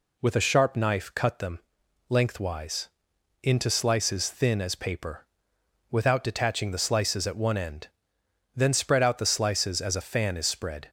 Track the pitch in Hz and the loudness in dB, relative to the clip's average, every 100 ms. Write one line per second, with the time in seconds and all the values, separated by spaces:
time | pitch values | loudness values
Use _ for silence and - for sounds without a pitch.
0 | _ _ 123 113 - 139 135 113 110 101 | _ _ 0 2 4 4 4 2 0 0
1 | - - 120 - 95 87 _ _ _ _ | -4 -2 -2 -2 -8 -8 _ _ _ _
2 | _ 123 123 - 92 80 78 - - _ | _ 2 2 -2 -6 -4 -8 -8 -10 _
3 | _ _ _ _ 135 127 123 - 117 113 | _ _ _ _ 0 2 2 0 2 2
4 | - 95 - - 127 107 92 - - 85 | 0 -2 -6 0 0 2 -2 -4 -6 -6
5 | 82 78 _ _ _ _ _ _ _ 117 | -8 -12 _ _ _ _ _ _ _ 0
6 | 127 131 117 - 117 - 104 90 - 113 | 2 2 -2 -2 -2 -2 -4 -2 0 2
7 | 101 104 95 90 110 107 85 76 - _ | 2 -2 -4 -2 0 0 -4 -8 -18 _
8 | _ _ _ _ _ 123 135 135 - 135 | _ _ _ _ _ 0 2 2 2 4
9 | 123 120 107 - 107 98 101 87 101 90 | 4 2 -2 2 0 0 -2 -2 -4 -4
10 | - 120 104 87 78 - 90 76 - | -2 -2 0 -2 -4 -4 -8 -8 -12